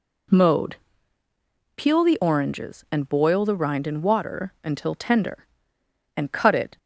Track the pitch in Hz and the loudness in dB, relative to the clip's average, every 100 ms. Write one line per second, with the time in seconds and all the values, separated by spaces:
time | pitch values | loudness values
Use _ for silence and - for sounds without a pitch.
0 | _ _ _ 185 175 - - - _ _ | _ _ _ 4 6 2 -2 -10 _ _
1 | _ _ _ _ _ _ _ - 285 311 | _ _ _ _ _ _ _ -4 0 2
2 | 339 320 170 147 143 139 - - _ 156 | 2 2 2 0 -2 -6 -12 -16 _ -4
3 | 135 143 156 190 208 196 147 143 151 151 | -2 0 2 2 0 -2 -2 -2 -4 -4
4 | 180 220 - - 190 _ 160 143 160 156 | 0 0 -2 -10 -10 _ -6 -4 -6 -8
5 | - 240 180 - _ _ _ _ _ _ | 0 0 0 -8 _ _ _ _ _ _
6 | _ - 143 - 226 151 - - | _ -8 -6 2 2 2 -4 -12